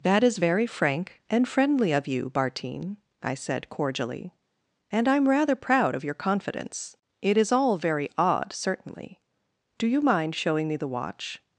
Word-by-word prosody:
"That 195 +5 +5
is 245 -5 +4
very 180 +6 +2
frank 170 -4 -2
and 235 +3 +3
friendly 265 - +3
of 140 0 +1
you, 130 -1 -3
Bartine," 135 +8 -4 0.2
I 130 - -3
said 135 - -5
cordially, 140 - -4 0.6
"and 225 +4 +1
I'm 270 0 +5
rather 280 0 +4
proud 255 -1 +2
of - - -6
your 145 0 -4
confidence. 195 +4 -4 0.2
It 200 +2 +2
is 220 -2 +4
all 250 -5 +3
very 155 -4 -1
odd, - - +2
certainly. - - -6 0.6
Do 230 - +1
you 270 +5 +2
mind 165 - +2
showing 155 -3 0
me 155 - -2
the 150 -1 -5
watch?" 125 -2 -7
185 Hz, 165 wpm, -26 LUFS, 145-240 Hz, 0.6 s, That